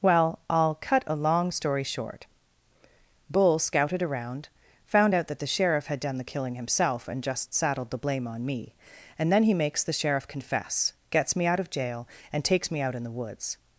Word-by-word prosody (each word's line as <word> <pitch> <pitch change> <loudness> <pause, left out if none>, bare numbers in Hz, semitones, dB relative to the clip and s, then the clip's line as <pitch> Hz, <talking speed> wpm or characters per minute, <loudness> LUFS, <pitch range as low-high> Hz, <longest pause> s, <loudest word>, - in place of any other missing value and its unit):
"Well, 170 -4 +4
I'll 160 -1 +3
cut 260 - +1
a 155 - -2
long 165 +4 +2
story 140 -5 -1
short. - - -6 1.0
Bull 180 -4 +5
scouted 160 +3 +2
around, 135 -3 -5 0.4
found 210 -2 +5
out 175 -3 +1
that 150 - -7
the 145 - -4
sheriff 150 0 +1
had 145 -3 -4
done 135 -2 -4
the 130 - -6
killing 130 -2 -6
himself 120 0 +1
and 130 +2 -6
just 130 0 -2
saddled 135 -7 +1
the 130 - -5
blame 135 -1 -3
on 115 +1 -7
me, 130 -5 -6 0.4
and 160 +2 +1
then 210 +3 +6
he 220 -1 +5
makes 150 -4 +1
the 165 - -3
sheriff 140 -3 0
confess, 135 -3 0 0.2
gets - - +3
me 175 -1 +1
out 175 +2 +2
of 185 - -4
jail, 120 -3 -5 0.2
and 150 -1 -2
takes 185 -2 +2
me 155 - -2
out 130 -2 -2
in 120 - -7
the 115 - -8
woods. 115 -3 -5
145 Hz, 200 wpm, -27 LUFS, 130-170 Hz, 1.0 s, then